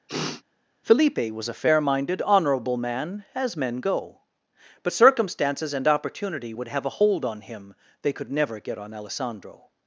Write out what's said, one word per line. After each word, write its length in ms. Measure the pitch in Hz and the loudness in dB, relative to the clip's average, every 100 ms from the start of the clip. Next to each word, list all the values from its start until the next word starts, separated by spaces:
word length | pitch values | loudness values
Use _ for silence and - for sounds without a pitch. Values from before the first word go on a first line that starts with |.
| _ 65 - - _ _ _ _ | _ -6 -6 -8 _ _ _ _
Felipe 480 | - 202 302 - 113 | 4 4 6 2 -4
was 160 | 110 113 | -4 -8
a 60 | |
fair 260 | - - 156 | -2 2 2
minded, 400 | 147 139 139 180 | 2 0 -2 -4
honorable 560 | - 202 156 135 120 123 | 2 4 4 0 0 -2
man, 480 | 120 120 160 202 - | -2 -4 -6 -10 -10
as 220 | 262 254 165 | -6 -6 -2
men 220 | 127 123 | -4 -2
go; 420 | 185 165 87 - _ _ _ _ - _ | -2 -2 -6 -18 _ _ _ _ -20 _
but 100 | 180 | -6
circumstances 840 | - 247 262 196 - 143 139 156 | 8 8 8 -2 0 -2 0 -4
and 140 | 139 135 | 0 2
opportunity 680 | 147 139 - 202 151 117 | 2 0 -6 -6 -6 -8
would 180 | 110 120 | -8 -4
have 180 | 135 131 | -4 -4
a 180 | - | 2
hold 240 | 208 185 123 | 2 2 -2
on 160 | 107 | -6
him 320 | 104 110 98 - _ _ | -12 -14 -14 -20 _ _
they 100 | 147 | -4
could 160 | - 123 | -4 -4
never 300 | 143 143 107 | 0 0 -2
get 180 | 123 107 | -6 -8
on 160 | 104 | -8
Alessandro. 760 | 110 104 - 127 107 95 87 _ _ | -10 -10 -6 -6 -6 -12 -18 _ _